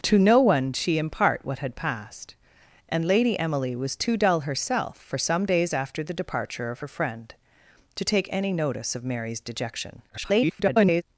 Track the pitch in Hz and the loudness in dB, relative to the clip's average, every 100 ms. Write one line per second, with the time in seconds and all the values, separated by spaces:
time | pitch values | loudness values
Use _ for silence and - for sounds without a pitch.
0 | - 208 190 240 254 143 131 127 - 160 | 4 6 8 8 6 4 0 -2 0 0
1 | 156 - 196 120 - 135 135 - 160 113 | -2 0 0 0 -6 -6 -6 -4 -6 -6
2 | 104 - - _ _ _ _ _ _ 165 | -10 -18 -20 _ _ _ _ _ _ -2
3 | 165 202 247 208 160 147 127 123 135 - | 2 4 4 0 -2 -2 -2 -4 -6 -4
4 | - 226 208 170 143 - - 247 - - | -2 2 2 2 0 -4 -2 -4 -4 -10
5 | - 139 - 175 196 175 175 143 135 - | -8 -6 -2 0 2 2 2 -2 -4 -6
6 | 156 170 - 123 113 - 120 120 143 - | -6 -6 -4 -4 -6 -6 -6 -6 -10 -4
7 | 151 113 113 - _ _ _ _ _ - | -4 -4 -14 -20 _ _ _ _ _ -8
8 | - 208 180 190 196 175 151 120 120 123 | 0 0 0 -4 -2 0 -2 -2 -6 -6
9 | 123 120 113 113 - 113 117 - - - | -4 -4 -4 -8 -8 -8 -8 -8 -12 -14
10 | _ - - 208 277 - 196 226 190 170 | _ -14 0 2 2 2 2 4 4 2
11 | - | -2